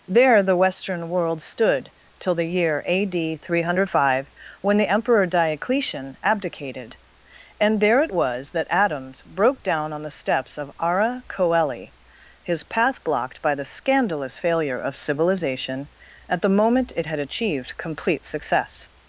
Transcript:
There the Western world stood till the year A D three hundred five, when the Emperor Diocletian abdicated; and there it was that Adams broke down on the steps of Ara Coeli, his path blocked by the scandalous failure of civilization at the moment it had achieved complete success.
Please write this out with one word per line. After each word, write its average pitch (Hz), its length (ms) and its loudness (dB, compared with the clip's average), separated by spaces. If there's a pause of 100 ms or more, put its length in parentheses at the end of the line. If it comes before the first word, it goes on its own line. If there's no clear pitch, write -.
There 233 340 6
the 190 140 4
Western 180 540 0
world 165 340 0
stood 160 480 0 (260)
till 185 160 -2
the 165 140 -2
year 165 400 0
A 190 180 0
D 165 300 -4
three 170 260 -2
hundred 180 260 0
five, 139 460 2 (300)
when 208 160 2
the 208 100 2
Emperor 214 400 2
Diocletian 165 960 -2
abdicated; 151 720 -4 (640)
and 214 220 2
there 220 200 4
it 302 120 -2
was 139 400 -2
that 165 180 -2
Adams 151 540 -2
broke 202 400 0
down 156 280 -2
on 151 120 -8
the 151 80 -6
steps - 480 0
of 139 200 -8
Ara 214 480 0
Coeli, 160 640 0 (500)
his 170 180 0
path 254 420 -2
blocked 131 380 -2
by 147 140 0
the 139 100 -6
scandalous 185 720 0
failure 156 460 -2
of 135 160 -4
civilization 143 920 0 (420)
at 180 120 -2
the 202 80 2
moment 233 480 4
it 160 100 -4
had 156 140 -4
achieved 143 560 -4
complete 160 480 -4
success. - 640 -2 (200)